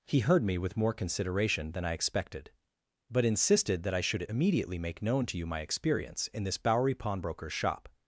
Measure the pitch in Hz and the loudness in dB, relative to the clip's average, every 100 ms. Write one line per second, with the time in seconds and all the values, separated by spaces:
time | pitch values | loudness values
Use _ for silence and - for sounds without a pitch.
0 | - 139 104 175 104 90 90 - 110 110 | 2 2 6 4 4 0 0 2 0 0
1 | 90 - 92 92 107 85 78 87 87 82 | -4 -2 0 0 0 0 -2 -4 -4 -2
2 | - 101 87 73 71 _ _ _ _ _ | -2 -2 -4 -10 -12 _ _ _ _ _
3 | _ 120 117 107 - 208 - 90 92 92 | _ 2 2 2 4 4 4 -2 0 -2
4 | - 98 - 113 185 156 - 87 85 - | 0 -2 -2 2 2 2 0 -4 -4 -2
5 | 107 135 123 90 82 80 76 - 160 131 | 0 0 0 -4 -4 -4 -4 -2 0 0
6 | - - - 113 98 - 117 113 135 131 | -2 -8 -8 -4 -4 0 2 2 2 0
7 | 110 98 85 80 80 - 101 - - _ | -2 -2 -4 -6 -8 -2 -2 -2 -12 _